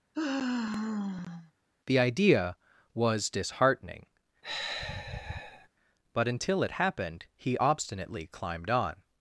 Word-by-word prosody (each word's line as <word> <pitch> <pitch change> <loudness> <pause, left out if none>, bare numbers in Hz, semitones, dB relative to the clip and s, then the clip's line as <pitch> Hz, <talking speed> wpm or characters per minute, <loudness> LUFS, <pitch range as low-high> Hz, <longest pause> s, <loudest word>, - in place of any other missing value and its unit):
The 130 0 +6
idea 125 - +5 0.4
was 115 -3 +2
disheartening. - - +1 2.1
But 115 0 +2
until 155 +11 +1
it - - 0
happened 170 - -1
he 125 -1 -1
obstinately 95 - 0
climbed 85 0 -7
on. - - +2
115 Hz, 80 wpm, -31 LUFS, 90-135 Hz, 2.1 s, The